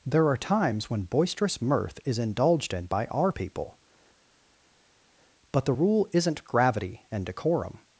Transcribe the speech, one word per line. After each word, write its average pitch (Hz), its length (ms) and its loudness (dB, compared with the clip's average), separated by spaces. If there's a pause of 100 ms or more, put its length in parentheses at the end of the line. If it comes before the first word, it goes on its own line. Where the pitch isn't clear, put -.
There 151 220 4
are 135 100 2
times 139 520 0
when 107 120 -2
boisterous 175 580 0
mirth 113 460 0
is 117 120 0
indulged 120 560 0
in 90 120 -4
by 98 200 0
our 170 260 -2
people, - 480 -8 (1700)
but 135 140 2
the 143 60 2
rule 190 440 2
isn't 170 320 0
gravity 117 640 0
and 101 140 -4
decorum. 120 560 -4 (180)